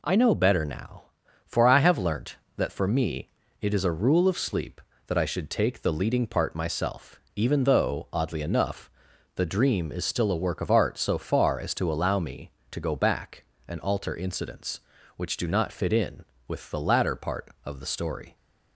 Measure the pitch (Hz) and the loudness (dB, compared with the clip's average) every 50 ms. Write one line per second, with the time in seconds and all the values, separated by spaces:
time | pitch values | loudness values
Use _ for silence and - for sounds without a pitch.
0 | - - 180 220 254 240 165 92 92 95 98 82 78 73 65 - - - - - | 0 2 2 4 4 4 4 6 4 4 4 4 2 -2 -6 -8 -10 -14 -16 -18
1 | - _ _ _ _ _ _ _ _ _ - 120 120 123 131 139 139 175 175 135 | -18 _ _ _ _ _ _ _ _ _ 2 4 6 6 6 6 6 4 4 4
2 | 92 85 78 69 60 - - _ _ _ _ - 95 - - - 98 95 113 139 | 2 0 0 -2 -6 -12 -16 _ _ _ _ -2 -2 -2 0 0 0 2 2 2
3 | 123 85 65 65 - _ _ _ _ _ _ _ - 104 98 98 87 90 82 80 | 2 0 -2 -4 -8 _ _ _ _ _ _ _ -2 0 0 2 2 0 0 2
4 | 98 127 156 175 180 190 180 - - - - 87 69 58 - - - _ _ _ | 2 4 4 4 4 2 0 -2 -6 -2 -2 -4 -4 -4 -12 -18 -20 _ _ _
5 | _ _ 87 87 80 80 - 92 78 - - - 104 123 127 - - 90 78 76 | _ _ 0 0 0 0 -2 -4 -6 -4 -2 0 0 0 -2 -2 -2 -2 0 2
6 | 92 113 120 123 123 - - 90 82 - - 80 80 85 - - - - - - | 0 0 2 0 -2 0 0 -2 -2 0 -2 -4 -4 -4 -2 -2 -4 -4 -4 -8
7 | - - - - _ _ _ 101 107 123 147 143 127 139 131 104 71 65 71 76 | -16 -20 -20 -20 _ _ _ -2 0 2 2 2 4 4 4 4 2 2 -2 -4
8 | - _ - 82 80 - - 78 73 80 104 127 78 65 - - - - _ _ | -6 _ -2 -2 -2 -2 -2 -4 -2 0 0 0 0 -2 -4 -12 -14 -20 _ _
9 | _ _ _ _ _ _ _ - 92 82 92 98 127 139 117 90 82 76 - 78 | _ _ _ _ _ _ _ -2 -2 0 2 2 2 2 2 0 -2 -2 -4 -4
10 | - - - - 113 101 92 82 90 90 85 - 85 80 110 117 87 60 - - | -6 -4 -2 0 0 0 0 0 0 -2 -2 -4 0 4 4 4 4 2 -2 -4
11 | - - 90 78 - - 139 139 101 76 67 60 55 - - - 95 82 78 76 | -2 -2 -2 -2 -2 0 2 4 4 2 2 0 -4 -8 -4 -2 0 0 0 0
12 | 87 95 101 98 85 69 65 - 80 - _ _ _ _ - - 78 82 76 69 | 2 2 2 0 -2 -4 -8 -10 -14 -18 _ _ _ _ -10 -6 -4 -4 -2 0
13 | - 110 95 - 76 - - - _ _ _ _ _ - - - - 98 101 98 | 2 0 0 -2 -6 -12 -18 -20 _ _ _ _ _ -10 -10 -6 -2 -2 -2 -2
14 | - - - - 92 95 - - 82 - 58 - - - - - _ _ _ - | -2 -6 -6 -4 -4 -6 -4 -6 -8 -8 -8 -12 -12 -12 -12 -12 _ _ _ -20
15 | - - _ - 90 - - - 90 82 87 107 107 - - - 98 90 104 113 | -20 -20 _ -8 -6 -6 -4 -4 -2 0 0 0 0 -2 -4 -4 0 0 2 0
16 | 95 - - - - _ _ _ _ - 82 78 - - - 76 76 90 113 131 | 0 -2 -6 -14 -18 _ _ _ _ -8 -8 -8 -6 -6 -6 -2 0 2 2 2
17 | 117 80 65 - - - 65 - - - - _ _ 73 71 67 67 - - - | 2 0 -4 -4 -6 -6 -6 -6 -10 -14 -20 _ _ -10 -10 -8 -8 -8 -6 -4
18 | 90 80 65 - - - - _ _ _ _ _ _ _ _ | -4 -6 -6 -8 -12 -18 -20 _ _ _ _ _ _ _ _